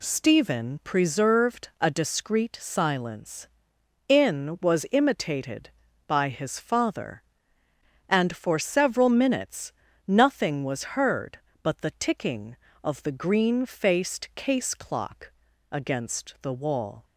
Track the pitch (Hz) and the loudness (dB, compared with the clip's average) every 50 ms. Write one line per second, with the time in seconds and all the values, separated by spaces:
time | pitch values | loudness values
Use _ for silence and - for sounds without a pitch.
0 | - - - - - 320 311 320 254 - 131 117 113 120 139 156 _ - - 185 | -6 -4 -6 2 4 6 6 6 4 2 -2 -4 -4 -6 -8 -10 _ -2 0 2
1 | 180 165 143 202 214 220 220 233 240 247 - - - - _ _ - 165 143 - | 2 2 2 2 2 4 4 4 2 0 -2 -6 -20 -20 _ _ 0 0 0 0
2 | 156 - - - - - 208 220 226 233 - - - - - 208 170 151 143 131 | -2 -2 -4 -6 -4 0 0 0 0 -2 -8 -14 -14 -6 -2 0 0 0 0 -2
3 | 120 117 110 107 - - - - - _ _ _ _ _ _ _ _ _ _ _ | -4 -8 -10 -10 -14 -16 -18 -18 -18 _ _ _ _ _ _ _ _ _ _ _
4 | _ - 269 285 285 240 156 139 139 147 165 - 180 175 165 160 - - - 285 | _ 4 6 6 6 4 2 -2 -4 -6 -6 0 2 2 2 2 0 0 0 2
5 | 294 285 220 - - - 151 135 127 127 107 110 117 - _ _ _ _ _ _ | 2 2 0 -2 -4 -4 -4 -4 -6 -8 -12 -12 -14 -18 _ _ _ _ _ _
6 | _ - 151 143 143 139 123 - 143 127 - - - - 233 240 240 220 - 123 | _ 0 0 2 2 0 -4 -8 -10 -10 -10 -12 -6 -2 0 0 0 0 -4 -6
7 | 110 107 - 120 _ _ _ _ _ _ _ _ _ _ _ _ _ _ _ _ | -10 -12 -14 -18 _ _ _ _ _ _ _ _ _ _ _ _ _ _ _ _
8 | _ - 190 185 180 175 - - - - 160 151 - - - 285 294 277 220 254 | _ 0 2 2 2 2 -2 -4 -2 0 0 0 -2 -2 0 2 2 2 4 2
9 | 254 247 240 240 262 269 208 107 98 _ - - - - _ _ _ _ _ _ | 4 4 6 4 4 4 2 0 -4 _ -12 -14 -14 -14 _ _ _ _ _ _
10 | _ - 190 214 247 277 - - 226 165 147 143 139 135 139 - - - - 269 | _ 4 6 6 6 6 4 0 -2 -2 -2 -2 -4 -4 -6 -6 -8 -6 -2 0
11 | 277 247 175 107 - - - - _ _ _ _ _ 160 151 _ - 156 _ _ | 0 0 0 -2 -6 -10 -16 -20 _ _ _ _ _ -2 -2 _ -6 -8 _ _
12 | - - 330 - - 180 123 107 104 113 123 _ _ _ _ _ - 147 139 - | -4 -4 -4 -2 -4 -6 -6 -6 -10 -14 -16 _ _ _ _ _ -4 -4 -4 -2
13 | _ 151 135 127 - 175 208 214 220 226 240 247 262 - - - - 202 175 175 | _ -6 -6 -4 0 2 2 4 4 2 2 0 -2 -4 -6 0 2 2 2 2
14 | 185 - - - - - _ - - - 269 254 - - - _ - - 151 120 | 0 -4 -10 -12 -14 -16 _ -6 -2 -2 -2 -2 -2 -6 -8 _ -8 -6 -6 -6
15 | 101 - - _ - - _ _ _ _ _ _ _ _ - 147 127 - 139 123 | -6 -6 -10 _ -20 -20 _ _ _ _ _ _ _ _ -8 -6 -2 -2 -2 -2
16 | 117 107 - - - - - _ - 139 131 123 139 151 147 127 110 101 - 113 | -2 -6 -8 -10 -10 -14 -20 _ -8 -8 -8 -4 -4 -4 -2 -2 -4 -6 -10 -16
17 | _ _ _ | _ _ _